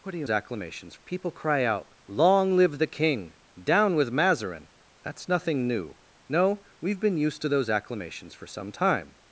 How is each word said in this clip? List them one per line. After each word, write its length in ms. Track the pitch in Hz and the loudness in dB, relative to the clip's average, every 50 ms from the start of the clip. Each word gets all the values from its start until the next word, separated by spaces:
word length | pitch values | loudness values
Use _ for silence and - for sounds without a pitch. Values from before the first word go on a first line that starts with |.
| _ | _
"What 100 | 190 175 | -8 -6
do 40 | |
you 100 | 170 147 120 | -6 -2 0
acclamations? 640 | 107 104 - - 123 107 90 82 - - - 85 - - _ | -2 -2 -2 -4 -8 -8 -8 -10 -12 -14 -16 -18 -20 -20 _
People 260 | - 180 180 - 175 | -8 -8 -6 -6 -6
cry 340 | - - - 156 147 139 127 | -8 -4 0 0 2 2 2
out, 280 | 117 107 98 - - - _ _ | 2 0 -2 -4 -12 -20 _ _
'Long 500 | - 101 110 156 180 196 196 190 190 185 | -8 2 4 6 6 6 6 4 4 6
live 220 | 180 185 170 147 135 | 6 4 4 4 0
the 80 | 156 | -2
king! 480 | - - - 156 160 143 110 90 80 - _ _ _ _ 92 | -2 0 0 2 2 2 0 -4 -10 -16 _ _ _ _ -6
down 320 | 90 139 165 202 214 202 175 | 0 2 2 4 4 4 4
with 160 | 151 143 117 | 2 2 2
Mazarin!' 580 | 120 139 170 190 175 117 107 92 85 78 76 - _ _ _ _ _ _ | 2 2 2 2 2 0 -2 -8 -8 -10 -14 -20 _ _ _ _ _ _
That's 260 | - 165 170 - - - | -12 -12 -12 -10 -2 -2
nothing 400 | 180 170 - 170 151 135 123 123 | -2 0 0 0 0 0 0 0
new; 280 | 120 107 85 73 - _ _ _ _ _ _ - | 0 -2 -2 -6 -12 _ _ _ _ _ _ -2
no, 340 | 135 165 185 196 208 202 - - - _ | 0 2 2 2 0 -2 -8 -20 -16 _
we've 200 | 156 190 208 185 | -4 -4 -2 0
been 180 | 214 208 190 156 | 0 0 2 2
used 240 | 147 151 - - | 0 0 -2 -2
to 60 | - 147 | -2 0
those 200 | 139 139 127 107 | 0 0 0 0
acclamations 640 | 110 104 - - 120 107 87 82 - - 92 82 - | 0 -2 -2 -4 -8 -8 -8 -8 -12 -14 -16 -16 -16
for 120 | - 95 | -18 -16
some 260 | - - 107 98 101 | -12 -10 -10 -10 -10
time." 420 | - - 185 196 151 98 78 - - - _ _ | -4 0 2 2 2 0 -2 -10 -20 -20 _ _